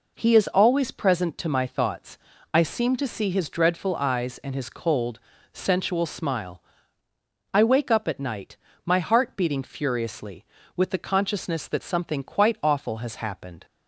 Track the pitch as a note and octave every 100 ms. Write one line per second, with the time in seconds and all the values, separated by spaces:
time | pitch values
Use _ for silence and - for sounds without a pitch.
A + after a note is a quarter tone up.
0 | _ - A#3 A3+ - - A3 C4+ C4+ -
1 | G3+ F3 F3 - D#3 C3+ B2+ - A#2+ F2
2 | - - _ - _ E3 D#3+ - A#3+ B3+
3 | C#4 - G3+ F3+ D#3 - E3 E3+ G3 E3+
4 | C#3 B2 B2 - C#3 C3 A#2+ - E3+ C#3
5 | A#2+ A2+ _ _ _ - - F#3 - E3+
6 | E3+ - D#3 B2 F2+ F2+ _ _ _ _
7 | _ _ _ _ _ G3+ A3+ C4 C#4+ A3
8 | F3+ C#3+ C3+ G#2+ F#2+ - _ _ - F#3
9 | E3 A3+ C4 - E3+ C#3 C3 - C#3+ B2
10 | A2+ - G#2+ F2+ _ _ _ - F#3 G3
11 | - F#3+ G3 G3+ - E3 - - - F3
12 | F3 C#3+ - - G#3+ A#3+ D#3 C#3+ - A2
13 | A#2 - A2 G2 F#2 E2+ - _